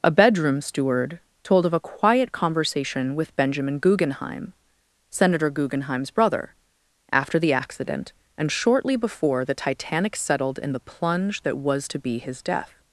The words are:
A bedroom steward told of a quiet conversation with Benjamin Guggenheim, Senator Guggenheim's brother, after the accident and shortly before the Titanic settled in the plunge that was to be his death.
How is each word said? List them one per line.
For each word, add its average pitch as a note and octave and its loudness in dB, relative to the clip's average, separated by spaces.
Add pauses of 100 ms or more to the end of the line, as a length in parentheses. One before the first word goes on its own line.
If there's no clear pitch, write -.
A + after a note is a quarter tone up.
A - 6
bedroom D#3+ 4
steward C3+ -2 (240)
told F#3 4
of E3+ 0
a E3 2
quiet A#3 0
conversation D3 -2
with D#3 -4
Benjamin C#3 0
Guggenheim, F#3 0 (580)
Senator D#3+ 2
Guggenheim's C#3 -4
brother, - 0 (560)
after C3+ 2
the D#3+ 4
accident C3 -4 (240)
and D3+ -2
shortly B3+ 2
before D3 -2
the C3+ -2
Titanic D#3+ -4
settled C3+ -2
in - -6
the C3 -4
plunge F3+ -4
that - -2
was C#3 -2
to - -8
be B2 -4
his B2+ -10
death. - -4 (180)